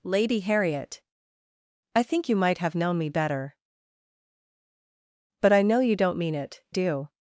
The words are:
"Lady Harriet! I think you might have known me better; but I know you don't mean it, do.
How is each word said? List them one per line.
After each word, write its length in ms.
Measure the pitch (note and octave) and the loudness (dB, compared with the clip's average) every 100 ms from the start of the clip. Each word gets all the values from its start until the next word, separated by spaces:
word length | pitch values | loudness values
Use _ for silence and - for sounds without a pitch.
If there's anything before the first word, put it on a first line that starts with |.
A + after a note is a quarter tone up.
"Lady 360 | - G3 A3+ A3+ | -2 -2 0 -2
Harriet! 600 | F#3 G#3+ F3+ C#3+ B2 - _ _ _ _ _ _ _ _ _ | 0 0 0 -4 -8 -16 _ _ _ _ _ _ _ _ _
I 80 | A3+ | -2
think 240 | A#3+ E4 E4 | 0 -2 0
you 80 | |
might 220 | G#3 F3+ F3+ | 2 2 0
have 160 | F3+ | -2
known 220 | E3+ F3 F3 | -2 -2 -2
me 120 | D#3 | -2
better; 460 | D#3+ D#3 C#3 C#3 _ _ _ _ _ _ _ _ _ _ _ _ _ _ _ _ _ _ _ | -2 -2 -4 -8 _ _ _ _ _ _ _ _ _ _ _ _ _ _ _ _ _ _ _
but 120 | G3+ | 4
I 100 | G3+ | 4
know 180 | G3+ A#3 | 4 2
you 160 | B3+ G3+ | 2 2
don't 220 | F#3 F3+ | 0 0
mean 160 | E3+ | -2
it, 280 | D3+ C3+ - _ | -4 -8 -14 _
do. 400 | F#3 F#3 C#3 C#3+ _ | -4 -2 -2 -6 _